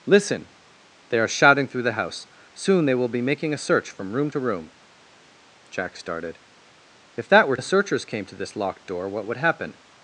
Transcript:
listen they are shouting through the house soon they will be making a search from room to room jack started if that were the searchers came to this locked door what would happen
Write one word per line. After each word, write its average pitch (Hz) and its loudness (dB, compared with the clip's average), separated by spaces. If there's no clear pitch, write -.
listen 147 2
they 120 2
are 113 4
shouting 139 6
through 123 -6
the 117 0
house 101 -8
soon 185 2
they 131 4
will 123 0
be 120 -2
making 147 -2
a 139 -6
search - 0
from 98 -10
room 143 -2
to 147 -6
room 98 -4
jack 90 -8
started 82 -10
if 117 -10
that 196 6
were 127 0
the 127 -6
searchers 185 0
came 104 -8
to 95 -18
this 95 -10
locked 95 -4
door 92 -6
what 101 -6
would 117 -6
happen 131 -2